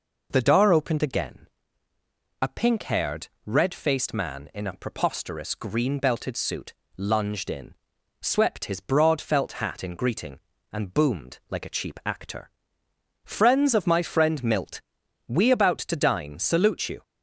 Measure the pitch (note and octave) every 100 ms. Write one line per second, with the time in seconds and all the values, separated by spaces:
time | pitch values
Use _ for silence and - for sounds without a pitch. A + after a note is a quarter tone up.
0 | _ _ _ C3 B2 E3 G#3 D#3+ - D#3
1 | C#3+ - D2 - - _ _ _ _ _
2 | _ _ _ _ C3 - A#3+ A3+ - G#2
3 | D2+ D#2+ - _ - B2 F3 - D3 C3+
4 | - A2 E2 C2+ D2 G#2 G#2 - - -
5 | E3+ - - D#2+ D2 - G#2 A2+ B2 C#3+
6 | C3+ A#2+ - A#2 - D#2+ - _ _ -
7 | G2+ G#2+ G#2 G#2 - D2+ B1 - _ _
8 | _ _ - - G#3+ - - F#2+ - C3+
9 | D#3+ D#3+ - D3 - - G#2 - F2+ F2
10 | B2+ A2 D2+ C2+ _ _ _ G#2+ G2 C#3+
11 | D3+ F2+ B1+ - _ F#2 D#2+ - F2 -
12 | G#2 G2+ - - - _ _ _ _ _
13 | _ _ - - A3+ C4+ C#4+ A3+ F3 E3+
14 | E3+ - D#3 D#3 A#2 G#2 - - _ _
15 | _ _ - C3 A#3+ A3+ G3 - - D3+
16 | D3 G2 D2 D2+ - E3+ G#3 F3 - D2
17 | _ _